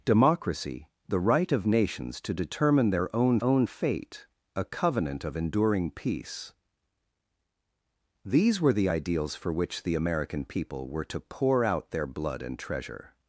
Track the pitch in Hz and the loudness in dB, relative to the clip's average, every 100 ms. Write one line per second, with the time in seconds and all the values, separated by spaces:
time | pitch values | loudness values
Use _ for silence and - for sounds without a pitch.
0 | - 107 135 170 - 80 76 64 76 _ | 4 6 6 2 -2 -4 -6 -10 -14 _
1 | - 95 92 143 180 127 98 113 101 - | -2 0 4 2 2 0 4 4 2 -2
2 | 62 - - 87 87 - 151 147 113 92 | -8 -8 -6 -4 -4 0 4 4 4 2
3 | 90 117 127 120 123 135 117 - 160 92 | 0 2 4 4 4 2 2 0 -2 -2
4 | - - - _ _ - 95 - 175 120 | -6 -18 -20 _ _ -8 -6 -2 0 0
5 | 76 69 80 73 82 104 110 101 85 - | -2 -4 -6 -4 -2 2 2 2 -2 -4
6 | 135 78 - - - _ _ _ _ _ | -4 -4 -8 -14 -16 _ _ _ _ _
7 | _ _ _ _ _ _ _ _ _ _ | _ _ _ _ _ _ _ _ _ _
8 | _ _ 98 123 226 202 151 107 95 82 | _ _ 2 4 4 4 2 4 2 0
9 | 78 82 76 - 92 82 87 - 90 82 | 0 -2 -2 -4 -4 -2 -2 -2 -2 0
10 | 85 80 76 76 67 - 76 67 65 78 | 0 -2 -2 -6 -4 -6 -6 -8 -6 -6
11 | 78 76 _ - 135 131 113 85 - 82 | -6 -8 _ -2 0 2 2 -2 -4 -6
12 | 71 65 76 64 64 64 - 69 60 53 | -6 -4 -6 -6 -8 -10 -6 -8 -8 -14
13 | - _ | -16 _